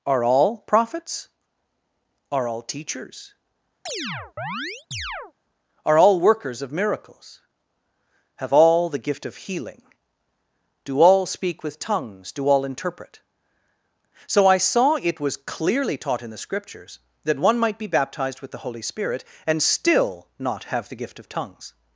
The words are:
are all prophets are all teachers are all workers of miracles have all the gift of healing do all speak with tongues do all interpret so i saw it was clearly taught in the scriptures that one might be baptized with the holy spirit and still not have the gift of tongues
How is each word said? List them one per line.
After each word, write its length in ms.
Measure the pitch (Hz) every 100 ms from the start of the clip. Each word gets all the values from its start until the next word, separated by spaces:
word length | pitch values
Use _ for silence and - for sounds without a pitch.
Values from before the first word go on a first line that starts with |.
are 200 | - 135
all 400 | 120 131 175 226
prophets 600 | - 220 226 339 - - - _ _ _ _ _ _ _ _ _ _
are 160 | 139 120
all 160 | 113
teachers 720 | - 143 156 262 - - - _ _ _ _ _ - 453 247 135 90 - 784 - 302 466 622 - 1077 831 415 _ _ _ _ _
are 140 | - 156
all 220 | 190 185
workers 420 | 180 180 135 117
of 100 | 131
miracles 680 | 156 208 156 - - - - _ _ _ _ _ _ _ _ _ -
have 160 | 131
all 380 | 143 165 170 175
the 80 | 143
gift 280 | 123 143 123
of 220 | - -
healing 340 | 180 104 - _ _ _ _ _ _ _ _ _ _
do 160 | - 135
all 260 | 170 190 180
speak 380 | - 185 170
with 160 | 156 -
tongues 500 | - 202 120 95 95
do 180 | - 139
all 160 | 139
interpret 580 | 135 131 180 - - - _ _ _ _ _ _ _ _ _ _ -
so 200 | 202 190
i 120 | 185
saw 380 | - 240 262 311
it 220 | 170 160
was 200 | 143 -
clearly 580 | - - 160 254 254 143
taught 260 | 147 123
in 60 | 117
the 80 | 107
scriptures 600 | - 202 202 95 90 - _ _
that 160 | 151 147
one 180 | 180 240
might 200 | 226 208
be 80 | 214
baptized 560 | 160 135 - 135 131
with 80 | 135
the 140 | 127
holy 180 | 131 117
spirit 420 | - - 185 127 - - -
and 160 | 156
still 640 | - - 339 294 117 90 _ _
not 260 | 131 104
have 260 | - 127 107
the 60 | 117
gift 220 | 120 -
of 120 | 110
tongues 420 | 165 117 - - _ _